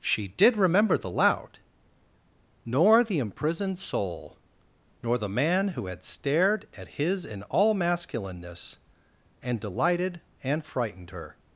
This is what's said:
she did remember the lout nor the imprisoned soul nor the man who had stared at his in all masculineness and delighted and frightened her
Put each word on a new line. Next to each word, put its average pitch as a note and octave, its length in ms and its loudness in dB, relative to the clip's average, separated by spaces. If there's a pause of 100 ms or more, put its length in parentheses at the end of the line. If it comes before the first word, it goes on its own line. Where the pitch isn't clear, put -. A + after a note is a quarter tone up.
she - 240 -2
did G#3+ 300 4
remember F#3+ 400 4
the - 140 -4
lout C3+ 480 0 (1040)
nor F#3 380 6
the G#3 160 0
imprisoned E3 580 -2
soul F2 600 -4 (640)
nor A#2+ 160 2
the G2+ 100 -2
man E3+ 400 0
who B2 160 -4
had F2+ 180 -6
stared F3+ 720 -2
at F#2+ 140 -12 (100)
his F3 240 0
in G2+ 200 -8
all G#3 320 2
masculineness G2 1000 -4 (680)
and A#2+ 180 -2
delighted E3+ 600 -2 (220)
and D3 220 -2
frightened F#2 460 -4
her E2 260 -10 (180)